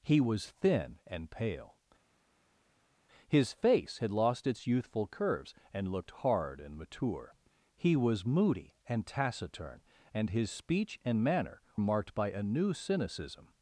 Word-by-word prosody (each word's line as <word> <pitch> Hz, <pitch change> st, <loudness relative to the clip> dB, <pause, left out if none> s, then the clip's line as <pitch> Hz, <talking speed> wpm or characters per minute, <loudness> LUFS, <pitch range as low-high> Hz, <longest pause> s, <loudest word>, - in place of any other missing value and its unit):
He 150 Hz, -1 st, +6 dB
was 110 Hz, -, +1 dB
thin -, -, +2 dB
and 80 Hz, -2 st, -9 dB
pale; 115 Hz, -1 st, -6 dB, 1.5 s
his 145 Hz, -4 st, +5 dB
face 235 Hz, +3 st, +3 dB
had 115 Hz, -3 st, -1 dB
lost 115 Hz, +5 st, +2 dB
its 125 Hz, -5 st, -1 dB
youthful 120 Hz, -4 st, 0 dB
curves -, -, -2 dB, 0.2 s
and 95 Hz, -1 st, -4 dB
looked 95 Hz, -2 st, -5 dB
hard 70 Hz, 0 st, 0 dB
and 75 Hz, 0 st, -14 dB
mature. 80 Hz, -, -5 dB, 0.4 s
He 170 Hz, -2 st, +4 dB
was 115 Hz, -8 st, +2 dB
moody 170 Hz, -, +2 dB, 0.2 s
and 115 Hz, -3 st, -1 dB
taciturn 135 Hz, -4 st, -4 dB, 0.3 s
and 110 Hz, 0 st, -1 dB
his 115 Hz, -2 st, 0 dB
speech 200 Hz, +6 st, -2 dB
and 115 Hz, -3 st, +2 dB
manner -, -, +1 dB, 0.2 s
marked 105 Hz, -2 st, +1 dB
by 105 Hz, -2 st, 0 dB
a 100 Hz, -, -5 dB
new 160 Hz, -, +1 dB
cynicism. 195 Hz, +3 st, -4 dB
115 Hz, 140 wpm, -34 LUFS, 100-135 Hz, 1.5 s, He